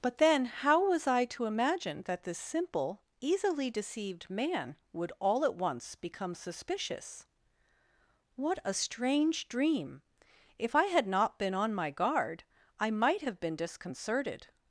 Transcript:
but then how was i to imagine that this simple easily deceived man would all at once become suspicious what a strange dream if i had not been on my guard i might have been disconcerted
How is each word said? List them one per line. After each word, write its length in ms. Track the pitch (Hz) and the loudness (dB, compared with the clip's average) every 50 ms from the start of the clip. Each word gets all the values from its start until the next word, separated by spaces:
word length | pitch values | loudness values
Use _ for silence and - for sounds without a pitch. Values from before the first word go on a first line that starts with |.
but 160 | - 247 247 | -2 -2 4
then 280 | - 311 320 311 269 254 | 6 6 6 6 6 2
how 440 | 233 - - - 285 302 339 392 392 | -2 -4 0 4 4 6 6 6 4
was 160 | 359 311 - | 2 2 2
i 200 | 277 254 247 247 | 2 2 2 2
to 200 | 240 - - 240 | 0 -2 -4 -2
imagine 580 | 220 214 220 240 285 349 349 - 175 147 - 185 | -2 2 2 2 2 0 0 -4 -6 -8 -6 -6
that 200 | - 180 180 _ | -6 -6 -4 _
this 160 | 180 170 - | -8 -8 -8
simple 640 | - - - 330 359 - - 160 135 143 196 - _ _ _ _ | -8 -2 -2 -2 -2 0 0 -2 -2 -2 -4 -8 _ _ _ _
easily 500 | - 285 359 392 - 392 339 285 269 254 | 0 0 0 2 2 0 0 0 -2 -2
deceived 600 | 226 214 208 - - 226 208 196 180 170 - - | -2 -4 -6 -6 -8 -6 -6 -6 -8 -8 -8 -6
man 480 | 190 208 254 320 359 208 135 120 147 _ _ _ - | -4 -2 -2 0 -2 -2 -4 -6 -10 _ _ _ -6
would 180 | 165 175 170 - _ | -6 -6 -6 -6 _
all 260 | 190 190 214 262 311 | 0 2 2 4 2
at 100 | 277 - | 0 0
once 400 | - 185 170 131 120 - - - | 0 -2 -2 -2 -4 -8 -14 -14
become 380 | _ - 170 - - 196 180 175 | _ -12 -12 -8 -6 -6 -6 -6
suspicious 920 | - - 175 165 - - - 359 392 - - - - - - - - - _ _ _ _ _ _ _ _ _ _ _ _ _ _ _ _ _ _ _ _ _ _ | -8 -8 -10 -10 -10 -6 -6 -4 -4 -4 -6 -6 -8 -8 -14 -16 -18 -20 _ _ _ _ _ _ _ _ _ _ _ _ _ _ _ _ _ _ _ _ _ _
what 240 | - 269 311 381 - - | -4 -2 -2 -2 -2 -2
a 80 | 196 190 | -4 -2
strange 760 | - - - - 226 240 254 277 294 302 320 320 - - | -2 -4 -4 -4 -2 0 2 4 4 4 2 2 0 -6
dream 540 | _ - 240 277 320 320 220 147 139 - 143 _ _ _ _ - _ - _ _ _ _ | _ -2 2 2 4 2 2 -2 -6 -10 -16 _ _ _ _ -20 _ -20 _ _ _ _
if 160 | - - 233 - | -4 -4 2 4
i 100 | 294 370 | 4 4
had 220 | 403 349 339 240 | 6 4 2 2
not 300 | 190 190 190 220 - - | 4 4 4 4 2 2
been 160 | _ 202 190 190 | _ -2 -2 0
on 200 | 190 208 220 214 | 0 0 0 0
my 180 | 190 165 147 | -2 -2 -4
guard 520 | 139 - 175 240 311 - 123 110 165 165 - _ _ _ _ _ _ - | 0 0 0 2 2 2 0 0 -4 -10 -14 _ _ _ _ _ _ -2
i 100 | 214 220 | -2 0
might 320 | 220 214 233 269 269 214 | 2 4 4 4 2 2
have 180 | 302 262 196 - | -2 -4 -4 -2
been 160 | - 165 160 | -2 -2 -2
disconcerted 920 | 156 165 170 - - - 170 160 - - - 220 269 277 170 - - - - _ _ _ _ | -2 -4 -6 -6 -10 -10 -10 -10 -8 -4 -2 -2 -2 -2 -4 -8 -10 -14 -20 _ _ _ _